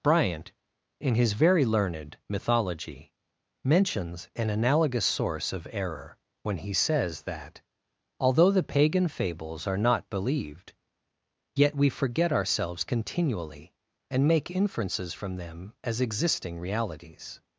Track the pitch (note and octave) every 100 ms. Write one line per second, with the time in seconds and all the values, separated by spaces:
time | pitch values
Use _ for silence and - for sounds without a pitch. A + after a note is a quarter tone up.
0 | C#3+ E3 A#2+ D#2+ - _ _ _ _ _
1 | C#3 A#2 A#2+ G#2 D#3+ F#3 A#2+ A2 G2 D#2+
2 | D2+ - - G2+ - A#2+ G2 E2 - C2+
3 | - _ _ _ _ _ C3 E3+ G3 G#2+
4 | F2 F2 - - A2 G#2+ A#2 D3+ D#3 A#2+
5 | - - G#2+ D#2 - F#2+ E2+ G#2 F#2 D#2+
6 | - - _ _ G#2+ F#2+ G2+ F#2+ - D3+
7 | F2+ D#2+ - D#2 D2 - _ _ _ _
8 | _ _ C3 C3 F#3 G3 D3+ C#3 D#3 F3+
9 | F3+ - G2 E2 D#2+ D#2+ G2+ F#2+ A#2 A2
10 | - G2 G#2 D3+ D2+ D2+ - _ _ _
11 | _ _ _ _ _ - C#3+ C#3+ C#3+ -
12 | B2+ A#2+ E3+ B2 F#2 - F2 F2 - A#2+
13 | - - E3 G2+ D#2 D2+ D2+ _ _ _
14 | _ B2+ C#3+ E3 D3+ F3+ G3+ - F#2+ -
15 | F2+ - G2 F#2 E2+ E2 F#2+ _ A#2 A2+
16 | B2 G#2 E3+ - F#2 E2+ F2 G#2+ G#2+ D#2
17 | D#2+ D#2 - - _